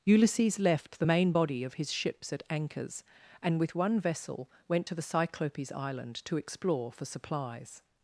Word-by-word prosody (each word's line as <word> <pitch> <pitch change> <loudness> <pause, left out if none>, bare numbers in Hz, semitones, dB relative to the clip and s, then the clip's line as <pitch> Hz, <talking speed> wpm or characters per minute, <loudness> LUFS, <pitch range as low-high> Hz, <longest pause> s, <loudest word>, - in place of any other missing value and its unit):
Ulysses 215 0 +7
left 175 -7 +2
the 165 - +3
main 170 +2 +5
body 150 -7 +2
of 130 - -7
his 150 -3 -3
ships - - -2
at 145 - -5
anchors, 155 -1 -4 0.4
and 165 -2 +2
with 165 0 +1
one 195 +6 +2
vessel 160 -7 -3 0.2
went 170 0 +2
to 185 - -6
the 165 - -4
Cyclopes' 155 -3 -1
island 130 -3 -6
to 165 - -1
explore 150 -5 -2
for 140 - -10
supplies. 130 -4 -7
165 Hz, 170 wpm, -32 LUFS, 140-175 Hz, 0.4 s, Ulysses